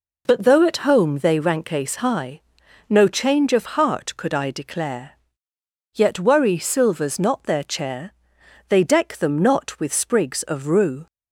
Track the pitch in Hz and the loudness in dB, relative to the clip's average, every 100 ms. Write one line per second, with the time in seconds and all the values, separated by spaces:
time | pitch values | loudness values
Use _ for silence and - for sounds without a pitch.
0 | _ _ - 240 226 294 339 - 277 277 | _ _ 0 2 4 4 4 0 2 2
1 | 160 143 170 160 160 160 160 156 135 - | 2 0 0 0 0 -2 -4 -6 -6 -4
2 | 254 208 127 147 _ _ _ - _ 208 | -4 -4 -6 -14 _ _ _ -20 _ 4
3 | 202 - 262 294 277 233 - - 302 143 | 4 2 0 2 2 0 0 0 0 0
4 | - - 160 151 139 135 139 175 156 123 | -8 -8 -4 -4 -4 -8 -10 -8 -6 -8
5 | 135 _ _ _ _ _ _ _ _ - | -12 _ _ _ _ _ _ _ _ 0
6 | 208 - 180 294 247 175 - 277 240 165 | 0 2 2 4 2 0 -2 0 0 0
7 | 143 - 202 - - 156 139 - 139 127 | -4 -2 -2 -2 -2 -4 -4 -8 -6 -8
8 | 180 _ _ _ - - _ 196 180 311 | -12 _ _ _ -20 -20 _ 2 4 2
9 | 330 - 156 147 202 277 - - 156 - | 0 -4 -2 2 2 0 -4 -8 -4 -4
10 | - 226 139 - - 147 139 185 185 131 | 0 -2 0 -6 -6 -6 0 0 0 -4
11 | 165 _ _ | -14 _ _